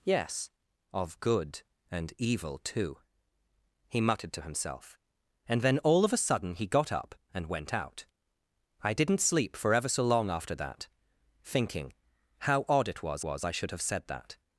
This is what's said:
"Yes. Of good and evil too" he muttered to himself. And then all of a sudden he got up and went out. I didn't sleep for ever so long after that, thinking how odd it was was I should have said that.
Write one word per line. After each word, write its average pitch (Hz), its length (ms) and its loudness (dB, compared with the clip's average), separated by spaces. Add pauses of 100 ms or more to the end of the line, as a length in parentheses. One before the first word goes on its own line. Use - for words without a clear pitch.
"Yes. 127 460 -2 (440)
Of 92 260 -4
good 90 420 0 (280)
and 82 280 -4
evil 90 400 -2
too" 82 400 -4 (880)
he 117 140 0
muttered 110 320 0
to 80 80 -10
himself. - 560 -8 (500)
And 117 140 2
then 131 180 4
all 170 240 6
of 202 80 2
a 247 40 2
sudden 98 380 0
he 104 120 -2
got 143 260 2
up - 220 -6 (200)
and 85 140 -4
went 82 260 -4
out. 85 320 -6 (760)
I 110 120 0
didn't 170 260 2
sleep 147 360 2
for 107 180 4
ever 120 140 2
so 127 160 2
long 117 260 4
after 82 240 -4
that, 71 340 -8 (540)
thinking 82 500 -2 (520)
how 139 240 2
odd 139 200 4
it - 140 -6
was 73 220 -4
was 71 220 -4
I 87 80 0
should - 180 -4
have 87 100 -6
said - 280 -4
that. 65 280 -10 (220)